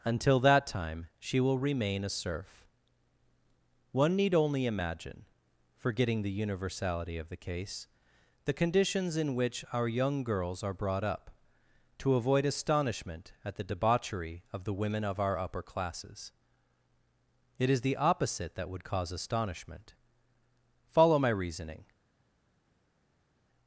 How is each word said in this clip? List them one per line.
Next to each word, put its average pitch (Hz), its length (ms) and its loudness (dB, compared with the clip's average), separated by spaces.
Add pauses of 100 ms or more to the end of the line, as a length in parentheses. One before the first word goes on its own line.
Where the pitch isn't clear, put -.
Until 123 360 4
that 139 260 6
time 82 420 -6 (120)
she - 200 0
will 131 200 4
remain 110 440 0
a 101 60 -4
serf. - 560 -6 (1300)
One 151 240 4
need 196 180 2
only 147 320 4
imagine, 92 600 -4 (500)
forgetting 117 480 0
the 101 80 -2
universality 92 880 -4
of 80 120 -8
the 87 80 -10
case, 90 500 -8 (580)
the 147 80 0
conditions 180 640 0
in 151 200 0
which 123 360 -2
our 120 160 0
young 131 360 0
girls 92 400 -2
are 98 100 -2
brought 98 300 -2
up, - 260 -4 (720)
to 135 160 2
avoid 135 300 2
astonishment 135 880 -2 (120)
at 101 120 -6
the 104 60 -6
debauchery 92 760 0 (100)
of 98 120 -8
the 104 100 -4
women 104 300 -2
of 101 160 -4
our 98 180 0
upper 90 240 -6
classes. - 680 -8 (1300)
It 127 100 2
is 131 120 2
the 135 160 -2
opposite 139 580 0
that 87 140 -6
would 90 140 -8
cause 90 280 -2
astonishment. 92 840 -6 (960)
"Follow 160 320 8
my 131 100 4
reasoning. 87 560 -4 (1800)